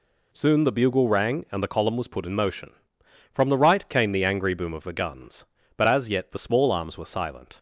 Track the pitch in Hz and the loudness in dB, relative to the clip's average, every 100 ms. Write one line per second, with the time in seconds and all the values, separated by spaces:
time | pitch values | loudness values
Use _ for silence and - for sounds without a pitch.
0 | _ _ _ - 147 151 147 110 127 127 | _ _ _ -2 2 4 2 2 2 4
1 | 123 101 107 147 - 98 98 113 107 117 | 2 2 2 -4 -6 -6 -2 0 0 -2
2 | 120 101 87 101 101 - - _ _ _ | -6 -8 -4 -2 -2 -4 -18 _ _ _
3 | _ _ _ - 135 139 151 196 - 131 | _ _ _ -2 0 4 4 2 0 0
4 | 107 98 95 98 95 87 85 78 90 85 | 2 2 0 0 -2 -2 -4 -6 -8 -6
5 | 87 65 62 - - _ _ - 110 135 | -6 -8 -16 -18 -18 _ _ 0 2 2
6 | 117 95 - - - 120 139 90 80 82 | 0 -4 -4 -12 0 2 2 0 -4 -10
7 | 78 101 82 64 64 - | -8 -6 -6 -8 -20 -20